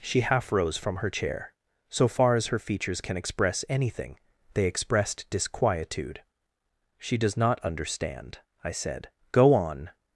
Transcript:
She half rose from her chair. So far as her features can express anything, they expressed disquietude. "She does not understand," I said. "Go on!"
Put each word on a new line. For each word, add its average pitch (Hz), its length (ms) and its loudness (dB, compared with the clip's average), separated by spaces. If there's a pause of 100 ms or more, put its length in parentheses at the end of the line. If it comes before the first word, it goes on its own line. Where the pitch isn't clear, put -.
She - 200 0
half 123 300 0
rose 87 260 2
from 92 200 -4
her 101 120 -2
chair. - 440 -4 (360)
So - 180 4
far 123 280 4
as 113 120 0
her 117 120 -2
features - 420 -4
can 92 160 -6
express 90 520 0
anything, 123 480 -4 (380)
they 104 100 4
expressed - 640 -2
disquietude. 90 920 -2 (760)
"She - 200 -4
does 110 200 0
not 117 240 2
understand," 78 800 -6 (240)
I 80 80 -4
said. - 380 -8 (220)
"Go 135 220 8
on!" 80 380 0 (240)